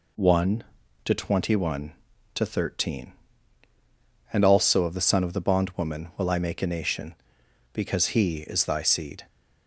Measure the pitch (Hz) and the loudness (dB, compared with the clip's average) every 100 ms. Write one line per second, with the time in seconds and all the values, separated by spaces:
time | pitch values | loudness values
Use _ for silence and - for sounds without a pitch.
0 | _ - 92 87 90 113 - - _ _ | _ 2 4 6 2 -2 -6 -20 _ _
1 | - 101 - 98 - 107 85 71 76 - | -2 -2 2 0 2 0 0 -2 -6 -14
2 | _ _ _ - 107 - 85 - - 69 | _ _ _ -4 -2 -2 -4 -4 -6 -6
3 | 62 - _ _ _ _ _ _ _ _ | -12 -20 _ _ _ _ _ _ _ _
4 | _ _ _ 104 101 98 - 98 85 90 | _ _ _ 2 6 6 4 2 0 -2
5 | - 95 90 92 87 95 92 - 80 78 | 0 2 0 -2 0 2 0 -2 -4 -4
6 | 85 - 90 87 87 85 90 85 - - | -10 -4 0 0 -2 -4 -4 -4 -4 -6
7 | 80 - _ _ _ _ _ - 101 95 | -10 -16 _ _ _ _ _ -8 -4 -2
8 | - 117 95 78 76 - - 76 78 - | 0 2 0 -2 -6 -4 -2 -2 -2 -2
9 | 73 - - _ _ _ | -4 -12 -20 _ _ _